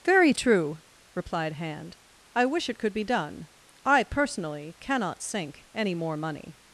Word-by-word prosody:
"Very 355 Hz, -5 st, +8 dB
true," 170 Hz, -, +3 dB, 0.3 s
replied 170 Hz, -3 st, -3 dB
Hand. 160 Hz, +1 st, -9 dB, 0.4 s
"I 245 Hz, +1 st, +6 dB
wish 310 Hz, +2 st, 0 dB
it 245 Hz, -, -5 dB
could 215 Hz, -3 st, -1 dB
be 215 Hz, -, -2 dB
done. 240 Hz, +3 st, -2 dB, 0.4 s
I, 275 Hz, -2 st, +7 dB
personally, 165 Hz, -, -3 dB
cannot 270 Hz, -2 st, -2 dB
sink 165 Hz, -11 st, -6 dB
any 215 Hz, -5 st, -1 dB
more 165 Hz, -2 st, -3 dB
money. 155 Hz, -1 st, -8 dB
190 Hz, 150 wpm, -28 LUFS, 160-245 Hz, 0.4 s, Very